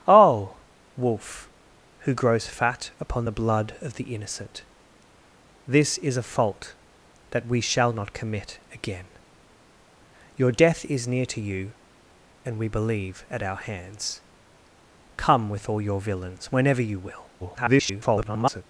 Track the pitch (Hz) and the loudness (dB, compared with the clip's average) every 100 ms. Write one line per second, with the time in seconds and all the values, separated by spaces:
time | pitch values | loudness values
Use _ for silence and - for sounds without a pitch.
0 | - 208 190 113 95 - - _ - - | 10 10 10 6 -4 -12 -20 _ -18 -2
1 | 123 107 - - - - - - - - | -2 -2 -8 -16 -18 -20 -20 -20 -20 -8
2 | - 123 123 113 - - 120 127 - - | -4 0 2 2 -2 0 0 0 -14 -12
3 | - 123 117 107 113 110 107 - 151 113 | -6 -4 -4 -2 0 0 0 -8 -12 -10
4 | - 113 104 - 101 - - - - _ | -10 -10 -10 -12 -12 -16 -20 -20 -20 _
5 | - - - - - - - 143 147 - | -20 -20 -20 -20 -20 -20 2 4 4 -2
6 | 151 123 - - 110 - - - - - | -2 -4 -4 0 0 -2 -16 -20 -20 -20
7 | - - - 120 120 123 - - 120 110 | -20 -20 -6 -6 0 -2 0 2 2 0
8 | 101 - 113 107 - - - - - 92 | -8 -8 -6 -6 -8 -18 -20 -12 -10 -10
9 | 92 - - - - - - - _ _ | -14 -20 -20 -20 -20 -20 -20 -20 _ _
10 | - - - - 127 117 165 165 - 139 | -20 -20 -16 0 0 6 4 4 -2 -4
11 | 120 127 123 - 104 95 98 - - _ | 0 -2 -2 -4 -4 -6 -6 -12 -20 _
12 | _ _ _ - 127 110 113 110 110 110 | _ _ _ -14 -10 -4 -4 -2 0 -2
13 | 95 90 - 123 98 95 - 98 92 104 | -4 -10 -10 -6 -6 -6 -8 -10 -12 -10
14 | - - - - - - - - - - | -10 -10 -16 -20 -20 -20 -20 -20 -20 -20
15 | - - - 135 104 101 - 107 104 98 | -18 -2 4 4 4 -4 -4 -2 -2 -2
16 | 104 95 92 90 - 131 135 127 113 98 | -2 -4 -6 -12 -2 2 2 2 -2 -4
17 | 98 - - - 90 - 117 135 - 98 | -10 -16 -20 -14 -12 -4 4 4 4 -2
18 | 120 104 104 107 117 101 | 2 2 0 0 -2 -2